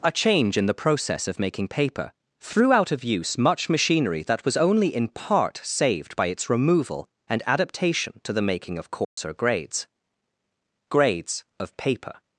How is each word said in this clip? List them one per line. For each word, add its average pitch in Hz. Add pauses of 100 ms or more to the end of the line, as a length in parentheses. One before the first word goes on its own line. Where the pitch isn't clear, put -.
A 165
change 151
in 101
the 101
process 143
of 95
making 98
paper 135 (280)
threw 254
out 214
of 135
use 107
much 147
machinery 147
that 113
was 131
only 190
in 120
part -
saved 107
by 95
its -
removal 127 (220)
and 113
adaptation 170 (100)
to -
the 107
making 92
of 80
coarser -
grades 110 (1000)
grades 117 (140)
of -
paper. - (180)